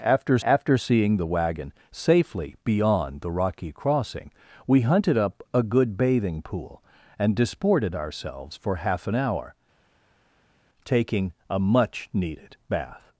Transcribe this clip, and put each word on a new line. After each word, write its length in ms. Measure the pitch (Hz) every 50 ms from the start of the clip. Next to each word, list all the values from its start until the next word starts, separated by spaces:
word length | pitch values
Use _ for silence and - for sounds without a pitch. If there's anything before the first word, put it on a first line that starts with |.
After 380 | 113 110 131 135 _ - 131 120
after 360 | - 120 135 - _ - 139
seeing 400 | 123 - - 123 113 104 104 107
the 100 | 98 87
wagon 460 | 80 87 85 82 82 82 76 71 76 - _ _ _
safely 640 | - - - - 165 175 170 - - 95 76 69 - _ _
beyond 580 | 117 107 104 107 107 107 90 73 69 69 71
the 100 | - 87
rocky 400 | 85 87 92 95 - - 92 80 73
crossing, 580 | - - 139 147 143 117 - - 82 - - _ _ _ - - - -
we 160 | - 131 135
hunted 360 | 117 120 165 208 202 185 139
up 260 | 113 104 98 - _ - _ -
a 100 | 127 117
good 340 | 104 113 131 131 117 98
bathing 440 | 92 127 127 131 120 101 92 82 78
pool 400 | - - - 87 69 - - - _ _ _ _ _ _ _
and 180 | - 104 107 104
disported 580 | 98 120 - - _ - 196 202 147 110 92 85
ourselves 640 | 87 76 76 - - - 78 65 67 69 71 -
for 220 | - - 104 95
half 300 | 85 85 104 92 87 -
an 80 | 104 104
hour, 400 | 123 139 127 98 73 60 58 - _ _ _ _ _ _ _ _ _ _ _ _ _ _ _ _ _ _ _ _ _ _ _ _ _ _
taking 480 | - 131 120 113 - 117 101 95 90 - _ _ _
a 100 | 95 98
much 500 | 95 98 113 127 113 - - - - _ -
needed 440 | 101 90 82 78 - - - - _ _ _
bath. 320 | - 82 65 64 - - _ _ _